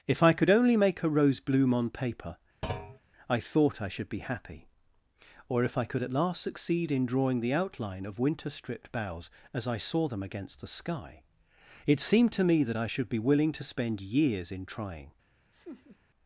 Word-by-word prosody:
If -, -, +2 dB
I 165 Hz, 0 st, +10 dB
could 160 Hz, +2 st, +2 dB
only 235 Hz, +4 st, +7 dB
make 200 Hz, -4 st, +3 dB
a 165 Hz, -, +3 dB
rose 145 Hz, -3 st, +4 dB
bloom 135 Hz, -3 st, +3 dB
on 120 Hz, -1 st, 0 dB
paper, 120 Hz, -1 st, -7 dB, 0.9 s
I 120 Hz, -2 st, +1 dB
thought 145 Hz, -2 st, +1 dB
I 100 Hz, -, -4 dB
should 95 Hz, -, -7 dB
be -, -, -6 dB
happy! -, -, -9 dB, 0.8 s
or 120 Hz, -1 st, +1 dB
if 125 Hz, +1 st, -1 dB
I 125 Hz, -, +1 dB
could 125 Hz, +3 st, -4 dB
at 125 Hz, -, -4 dB
last 170 Hz, +6 st, 0 dB
succeed 170 Hz, -1 st, -2 dB
in 130 Hz, -3 st, +1 dB
drawing 130 Hz, -1 st, 0 dB
the 120 Hz, +2 st, -1 dB
outline 120 Hz, -, -3 dB
of 105 Hz, -2 st, -11 dB
winter 150 Hz, +4 st, -1 dB
stripped 145 Hz, -, -9 dB
boughs 85 Hz, 0 st, -6 dB, 0.2 s
as -, -, -5 dB
I 120 Hz, -, -1 dB
saw 160 Hz, +9 st, -1 dB
them 100 Hz, -7 st, -7 dB
against 100 Hz, -1 st, -10 dB
the -, -, -11 dB
sky, -, -, -5 dB, 0.6 s
it 145 Hz, -1 st, +4 dB
seemed 225 Hz, +2 st, +7 dB
to 190 Hz, -3 st, +1 dB
me 165 Hz, -4 st, +5 dB
that 115 Hz, -3 st, -4 dB
I 115 Hz, +1 st, -2 dB
should 115 Hz, +4 st, -3 dB
be 120 Hz, -, -2 dB
willing 145 Hz, +6 st, +3 dB
to 145 Hz, -, -8 dB
spend 115 Hz, -7 st, -4 dB
years 100 Hz, -, 0 dB
in 95 Hz, 0 st, -9 dB
trying. 95 Hz, -9 st, -10 dB
130 Hz, 190 wpm, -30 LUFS, 115-155 Hz, 0.9 s, I